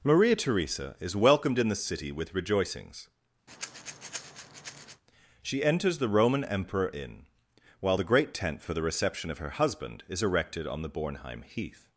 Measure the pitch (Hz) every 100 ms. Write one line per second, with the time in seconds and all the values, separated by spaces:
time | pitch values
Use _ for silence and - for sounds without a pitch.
0 | 139 160 226 226 139 104 76 - 67 -
1 | 90 101 117 147 151 123 113 101 - 82
2 | 73 71 80 92 87 101 90 - 50 -
3 | - _ _ _ - - - - - -
4 | - - - - - - - - - -
5 | _ _ _ _ - 135 151 175 196 156
6 | 123 104 120 139 - 98 87 98 92 71
7 | 64 53 - _ _ _ _ _ 95 92
8 | 87 123 156 - 87 69 - 80 80 -
9 | 98 - 82 76 76 - 151 - 62 53
10 | - 90 104 87 80 85 76 71 78 73
11 | 76 71 65 58 - - 95 - _